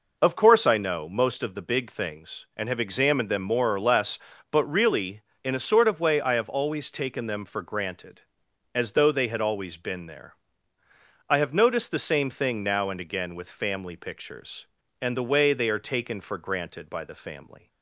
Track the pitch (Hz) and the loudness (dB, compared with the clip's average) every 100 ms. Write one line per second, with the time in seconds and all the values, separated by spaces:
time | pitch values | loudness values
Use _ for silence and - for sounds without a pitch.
0 | _ _ 170 - 220 226 135 110 98 85 | _ _ 2 6 8 8 6 2 2 -4
1 | 78 101 127 - 117 95 87 123 120 - | -4 0 0 0 -6 -6 -2 -2 -2 -6
2 | 90 78 80 - - - 110 120 107 92 | -6 -8 -16 -18 -16 -8 -6 -4 -4 0
3 | 139 147 104 101 95 117 120 98 110 117 | 2 2 0 -2 0 0 0 2 2 2
4 | 104 - - - _ 151 139 165 226 131 | 0 -8 -12 -20 _ 0 2 2 2 0
5 | 92 104 _ _ 131 131 - 214 226 165 | -4 -10 _ _ -6 -4 2 4 4 2
6 | 165 147 135 120 110 139 147 151 139 - | 0 2 2 0 0 -2 -2 -4 -6 -6
7 | 135 127 113 104 101 107 87 104 95 90 | -6 -4 -4 -6 -6 -10 -6 -4 -4 -8
8 | 95 - _ _ _ _ _ 120 113 - | -18 -20 _ _ _ _ _ -4 0 4
9 | 147 139 123 113 110 104 92 85 101 92 | 4 2 -2 0 0 -2 -6 -8 -8 -8
10 | 82 69 76 _ _ _ _ _ _ _ | -10 -14 -18 _ _ _ _ _ _ _
11 | _ _ _ 143 143 156 240 233 - 151 | _ _ _ 2 4 4 4 4 0 -2
12 | - 151 135 - 135 110 101 101 98 92 | 0 0 0 -2 -2 0 0 0 -2 -4
13 | 82 92 87 87 87 - 107 98 90 82 | -6 -6 -6 -8 -12 -4 -4 -2 -6 -10
14 | 92 82 - 62 - - - _ _ _ | -12 -12 -14 -14 -14 -16 -18 _ _ _
15 | 123 123 123 143 147 131 113 107 - 127 | -4 -4 0 4 4 2 0 0 -2 -6
16 | 120 104 - 95 87 92 87 - 78 85 | -4 -10 -6 -10 -4 -4 -6 -12 -10 -10
17 | 78 80 87 73 67 - _ _ | -10 -12 -14 -14 -16 -20 _ _